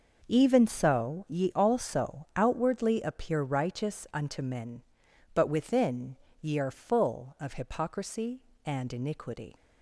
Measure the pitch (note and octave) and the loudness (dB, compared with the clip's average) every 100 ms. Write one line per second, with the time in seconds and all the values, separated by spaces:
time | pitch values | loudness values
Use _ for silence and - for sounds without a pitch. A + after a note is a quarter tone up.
0 | _ _ - A#3 C4+ B3+ A3+ - D#3+ B2+ | _ _ 0 4 8 8 6 4 4 4
1 | A#2 E3 - E3 F#3 - G#3 B3 - C#3+ | 0 -6 -8 -2 0 4 2 2 0 -2
2 | A2+ C#3 - - A3+ - B3+ A#3+ A3+ A3+ | -2 -6 -8 0 2 4 0 2 0 0
3 | D#3 - - D#3 C3+ C#3 E3+ - G#3+ - | -2 -8 -2 -2 0 0 0 -4 -6 -6
4 | - D3+ D3 - C3 B2 A#2 A#2+ _ _ | -8 -6 -6 -4 -6 -6 -8 -14 _ _
5 | _ _ _ - D3 D#3 - A#3+ G3+ B2 | _ _ _ 2 2 0 0 2 2 -2
6 | C3 C3 - _ D#3 D3 C3+ - - A#3 | -8 -14 -20 _ -2 -2 -2 -6 0 2
7 | D#3 A#2 C3 - C#3+ - B2 - C3 - | 2 0 -14 -10 -10 -8 -10 -6 -4 -4
8 | F#3+ - A#3 B3+ _ _ - C#3 B2 A#2+ | -8 -6 -6 -8 _ _ -6 -4 -4 -4
9 | C3+ D#3 - A#2 A2 - _ _ | -4 -6 -8 -10 -14 -18 _ _